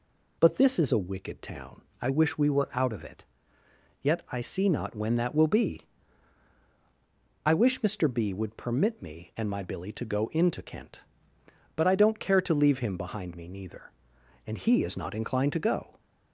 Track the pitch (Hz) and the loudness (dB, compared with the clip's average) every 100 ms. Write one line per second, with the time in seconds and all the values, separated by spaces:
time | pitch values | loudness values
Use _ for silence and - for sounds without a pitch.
0 | _ _ _ _ 170 - 262 - 143 117 | _ _ _ _ 2 6 4 4 2 0
1 | 90 95 - - - 76 65 - _ _ | -2 -8 -8 -10 -10 -10 -12 -18 _ _
2 | 127 139 156 - 147 139 139 131 127 101 | -2 0 0 2 2 2 0 0 -2 -2
3 | 76 - _ _ _ _ _ _ _ _ | -10 -16 _ _ _ _ _ _ _ _
4 | 139 170 - 123 120 - 196 127 92 107 | 0 0 -2 -4 0 2 2 2 -2 -2
5 | 107 120 120 151 156 220 208 - _ _ | 0 0 0 2 4 4 0 -4 _ _
6 | _ _ _ _ _ _ _ _ _ _ | _ _ _ _ _ _ _ _ _ _
7 | _ _ _ _ 151 160 247 - 202 - | _ _ _ _ 0 4 2 2 -2 2
8 | 151 120 107 95 110 - 120 123 202 226 | 0 0 -2 -2 -4 -4 -4 0 0 -2
9 | 82 80 82 - 107 101 92 92 92 - | -12 -12 -12 -6 -4 -4 -6 -8 -8 -8
10 | 113 104 110 160 175 - - 71 - - | -4 -2 -2 0 0 0 -10 -12 -14 -20
11 | _ _ _ _ - _ _ - 170 190 | _ _ _ _ -20 _ _ 0 2 4
12 | 208 214 - 190 185 147 147 131 117 90 | 4 2 0 0 2 4 4 4 -2 -2
13 | 92 104 90 85 85 95 95 - - _ | -6 -6 -8 -8 -10 -10 -10 -12 -18 _
14 | _ _ _ _ - 101 - 233 90 95 | _ _ _ _ -8 -2 2 2 2 -2
15 | 76 110 113 127 139 160 214 226 - - | -2 -4 -2 0 0 0 -2 -2 -8 -20
16 | _ _ _ | _ _ _